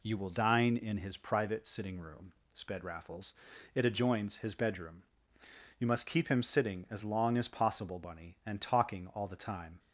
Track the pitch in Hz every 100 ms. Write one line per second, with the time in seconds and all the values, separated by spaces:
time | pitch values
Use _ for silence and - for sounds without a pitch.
0 | 110 107 95 87 110 117 120 120 110 101
1 | 98 - - 107 104 110 - - 95 92
2 | 80 76 92 _ _ - - 95 87 82
3 | - 175 196 - - - - 135 120 107
4 | 123 113 104 - 113 95 113 95 82 85
5 | _ _ _ _ - - - _ 120 120
6 | - 165 160 127 117 147 113 92 90 107
7 | 104 107 117 120 120 - 110 - 92 90
8 | 85 80 85 - 110 101 - 123 - 95
9 | 90 104 101 95 - 92 82 85 _